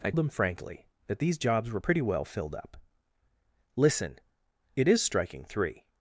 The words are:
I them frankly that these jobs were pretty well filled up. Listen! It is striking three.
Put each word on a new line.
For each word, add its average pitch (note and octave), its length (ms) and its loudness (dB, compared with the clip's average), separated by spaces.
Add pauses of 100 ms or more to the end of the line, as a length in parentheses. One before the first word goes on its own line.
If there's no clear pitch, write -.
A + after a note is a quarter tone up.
I G2+ 120 0
them D#3 140 2
frankly F2+ 560 -4 (220)
that G#2 100 -4
these E3 200 0
jobs A2+ 320 0
were G#2+ 100 -2
pretty E3+ 240 0
well F2+ 220 0
filled D#2 300 -6
up. - 220 -14 (1000)
Listen! B2+ 440 2 (560)
It C3 120 4
is A3+ 140 6
striking F2 420 -2
three. - 400 -4 (160)